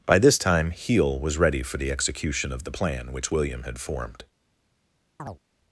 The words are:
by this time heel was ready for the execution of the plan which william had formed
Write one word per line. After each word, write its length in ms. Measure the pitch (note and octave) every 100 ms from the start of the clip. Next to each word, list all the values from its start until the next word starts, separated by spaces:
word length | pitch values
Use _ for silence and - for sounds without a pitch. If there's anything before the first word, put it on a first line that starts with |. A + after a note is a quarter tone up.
| -
by 100 | F#2
this 220 | C3+ -
time 320 | F#2 E2+ E2
heel 480 | E2+ - A#2 C#2+ C2+
was 180 | D2+ D2
ready 240 | E2 C#2
for 160 | C2 -
the 140 | C2+
execution 600 | C2+ - - D#2 C#2+ D2
of 120 | B1+
the 80 | C#2
plan 420 | - F#2 C2 B1
which 220 | C2 -
william 320 | D#2 C#2+ A#1+
had 160 | B1 B1+
formed 460 | - C#2 A#1+ - - _ _ _ _ _ _ _ _ _ - F3 _ _ _